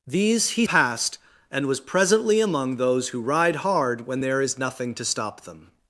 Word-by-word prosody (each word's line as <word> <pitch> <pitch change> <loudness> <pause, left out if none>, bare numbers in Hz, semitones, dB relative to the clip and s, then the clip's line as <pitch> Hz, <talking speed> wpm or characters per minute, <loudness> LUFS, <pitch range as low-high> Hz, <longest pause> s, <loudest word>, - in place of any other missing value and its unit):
These 215 - +2
he 230 0 +2
passed, 120 - +2 0.3
and 135 +1 -3
was 135 -1 -1
presently 210 +8 +3
among 140 - -1
those 125 0 0
who 125 - -7
ride 155 +6 +1
hard 125 -11 -1
when 130 0 -4
there 135 0 0
is 135 -1 -1
nothing 130 -2 -5
to 120 - -8
stop 110 -2 -3
them. 80 -3 -20
135 Hz, 185 wpm, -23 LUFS, 125-185 Hz, 0.3 s, presently